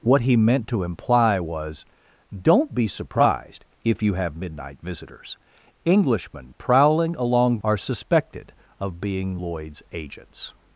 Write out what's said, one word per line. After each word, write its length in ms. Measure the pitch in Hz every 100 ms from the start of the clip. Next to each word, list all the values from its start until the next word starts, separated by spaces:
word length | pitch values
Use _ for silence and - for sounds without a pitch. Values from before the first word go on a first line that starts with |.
What 200 | 113 135
he 140 | 123
meant 320 | 120 110 131 113
to 140 | 113
imply 560 | 87 85 - 120 113 98
was, 460 | 82 80 78 78 - _ _ _ _ 98
"Don't 320 | 147 202 311
be 140 | 117 110
surprised 760 | - - 117 123 65 - - - _
if 180 | 113 110
you 140 | 104
have 200 | 92 87
midnight 440 | 80 90 76 69 69
visitors; 560 | 87 85 67 62 - - _ _ _ _
Englishmen 720 | 165 202 160 110 - 71 65 -
prowling 580 | - 127 147 156 165
along 440 | 175 123 120 123 113
are 140 | 107 107
suspected 760 | - 120 - 160 - - - _ _ _
of 200 | 101 87
being 380 | 101 95 95
Lloyd's 480 | 90 87 82 78 73 _
agents." 600 | 87 76 - - - - _ _